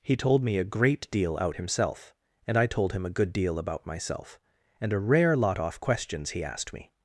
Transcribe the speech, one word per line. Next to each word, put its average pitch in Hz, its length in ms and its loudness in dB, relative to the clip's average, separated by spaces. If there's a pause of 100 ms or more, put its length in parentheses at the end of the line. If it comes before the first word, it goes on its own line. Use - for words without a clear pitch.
He 135 140 2
told 131 280 2
me 110 140 0
a 92 60 2
great 117 480 0
deal 87 280 0
out 87 180 -2
himself, - 600 -4 (320)
and 113 100 0
I 117 100 4
told 98 260 0
him 92 120 -4
a 90 60 -4
good 92 220 0
deal 90 260 0
about 80 280 -6
myself, - 520 -8 (420)
and 110 120 -2
a 101 80 2
rare 151 360 4
lot 98 220 2
off 82 220 -4
questions 82 520 -4
he 82 120 -4
asked - 300 -8
me. - 180 -16 (120)